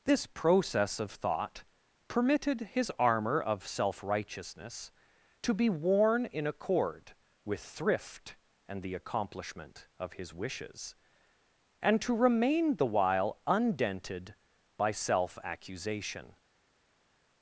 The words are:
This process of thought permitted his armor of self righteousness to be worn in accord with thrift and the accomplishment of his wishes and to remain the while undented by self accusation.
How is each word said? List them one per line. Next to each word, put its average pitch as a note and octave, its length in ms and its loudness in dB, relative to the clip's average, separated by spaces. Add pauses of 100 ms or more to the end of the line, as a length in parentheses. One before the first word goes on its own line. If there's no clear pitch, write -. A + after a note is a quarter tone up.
This - 200 4
process D#3+ 720 2
of G#2+ 120 -4
thought - 520 -4 (440)
permitted B3 680 0
his B3 240 0
armor A#2 420 2
of G#2 280 -2
self - 360 -2
righteousness G2+ 880 -6 (500)
to A#3+ 120 0
be A#3 160 4
worn G3+ 560 4
in D3+ 220 -4
accord A2 680 -2 (280)
with G2+ 160 -4
thrift - 760 -4 (280)
and G2 160 -8
the F#2 120 -6
accomplishment F2+ 920 -8 (100)
of F#2 160 -8
his E2+ 200 -12
wishes - 600 -10 (880)
and G#3+ 200 4
to B3 140 0
remain B3+ 600 4
the D3 100 4
while G2 600 2
undented A#2 920 -2 (420)
by G#2+ 140 2
self F#2+ 520 0
accusation. F#2 920 -8 (1080)